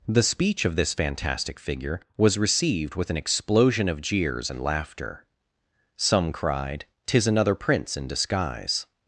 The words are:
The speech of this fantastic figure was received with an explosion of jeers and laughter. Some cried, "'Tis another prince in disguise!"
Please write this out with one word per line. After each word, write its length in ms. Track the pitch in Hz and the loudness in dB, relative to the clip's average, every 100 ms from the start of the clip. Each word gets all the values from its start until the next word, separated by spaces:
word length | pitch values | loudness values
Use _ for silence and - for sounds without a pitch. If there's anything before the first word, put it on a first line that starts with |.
| - | 2
The 160 | 113 | 2
speech 420 | 113 - 190 202 | 2 0 0 0
of 100 | 92 | -2
this 200 | 82 76 | 0 -2
fantastic 640 | - 76 67 - 65 - - | 0 -2 -2 -4 -4 -6 -8
figure 420 | - 67 69 85 _ - | -8 -6 -6 -8 _ 4
was 220 | 107 101 | 4 4
received 560 | 104 - 175 92 76 | 0 0 0 -2 -2
with 160 | - - | -4 -2
an 60 | 80 | -4
explosion 720 | - - - 107 127 117 95 | -2 -4 2 6 6 4 -2
of 140 | 76 | -2
jeers 500 | - 101 78 60 60 | -2 0 0 -2 -6
and 120 | 64 | -4
laughter. 640 | 67 76 76 - 60 - _ _ _ _ _ _ _ - | -2 -2 -4 -10 -12 -12 _ _ _ _ _ _ _ -4
Some 340 | - 101 85 | 2 4 2
cried, 540 | - 82 69 69 73 - _ | 0 -2 -2 -4 -8 -12 _
"'Tis 220 | - 127 107 | 0 2 4
another 280 | 110 101 | 4 2
prince 420 | 95 - 120 - - | 0 0 0 0 -8
in 100 | 65 | -6
disguise!" 800 | 69 - 98 82 58 50 - - _ | -4 -2 -2 -2 -6 -6 -6 -6 _